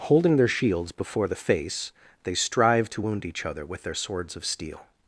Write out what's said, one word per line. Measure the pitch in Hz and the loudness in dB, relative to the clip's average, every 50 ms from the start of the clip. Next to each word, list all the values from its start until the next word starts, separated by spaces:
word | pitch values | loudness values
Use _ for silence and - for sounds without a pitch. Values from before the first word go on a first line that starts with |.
| - | 4
Holding | - 147 160 175 170 156 | 6 6 6 6 6 6
their | 139 123 | 6 4
shields | 117 - - 131 113 90 85 87 85 | 4 2 0 2 2 2 0 -2 -6
before | - - - - - 113 101 | -8 -10 -10 -4 -2 -2 0
the | - 92 | 0 -2
face, | - - - 107 82 73 90 - - - - _ _ _ - _ _ _ | -4 2 0 2 2 0 -6 -6 -8 -8 -10 _ _ _ -20 _ _ _
they | 95 90 | -4 -2
strive | - - - - 127 113 113 117 117 113 110 | -2 -2 -2 2 4 4 6 6 4 2 0
to | - - | -4 -4
wound | 104 110 107 101 92 | -4 -2 -4 -4 -6
each | 87 82 - - | -6 -8 -6 -6
other | - - 76 73 | -6 -6 -6 -8
with | 76 92 - | -10 -12 -10
their | - 87 78 | -8 -8 -6
swords | - - - 101 90 90 82 - | -6 -6 -6 -6 -6 -6 -8 -10
of | - - | -10 -8
steel. | - - - 85 78 78 - - _ _ _ _ | -8 -6 -6 -8 -12 -12 -14 -18 _ _ _ _